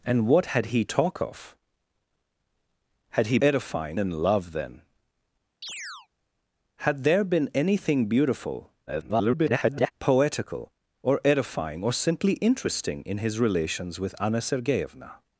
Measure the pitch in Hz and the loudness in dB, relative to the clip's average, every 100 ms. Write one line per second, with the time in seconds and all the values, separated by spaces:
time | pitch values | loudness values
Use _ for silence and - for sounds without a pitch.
0 | - 123 110 160 - 127 110 120 107 - | 0 0 4 4 4 -2 2 0 2 0
1 | 170 - - - - _ _ _ _ _ | 0 -2 -6 -8 -20 _ _ _ _ _
2 | _ _ _ _ _ _ _ _ _ _ | _ _ _ _ _ _ _ _ _ _
3 | _ - 110 120 143 139 - 82 78 85 | _ 0 2 4 4 2 -2 -6 -4 -4
4 | 98 80 87 104 87 80 65 62 _ _ | -2 0 2 2 0 -6 -6 -12 _ _
5 | _ _ _ _ _ _ - - 1077 - | _ _ _ _ _ _ -16 -14 -14 -16
6 | - _ _ _ _ _ _ _ 156 143 | -20 _ _ _ _ _ _ _ -4 0
7 | 135 185 208 170 135 139 170 202 - 139 | 2 2 2 0 0 0 0 0 2 0
8 | 107 113 143 110 78 62 - _ - 76 | 2 2 2 0 -6 -8 -12 _ -8 -8
9 | 80 110 107 139 156 117 113 143 233 _ | -2 0 2 2 2 2 0 0 -4 _
10 | - 131 147 - - 64 58 _ _ _ | 2 4 4 -2 -6 -8 -10 _ _ _
11 | - 139 143 143 123 - 78 78 104 - | 0 2 4 2 0 -6 -6 -4 -4 0
12 | - 165 196 185 214 262 180 - - 73 | -2 0 0 2 2 2 -2 -4 -4 -6
13 | 71 98 110 107 117 90 80 - 90 82 | -6 -4 -2 0 2 2 0 -4 -8 -4
14 | 92 - 107 113 - 135 123 120 78 131 | -6 -2 -2 -2 -2 -4 0 -2 -4 -10
15 | 123 - _ | -18 -20 _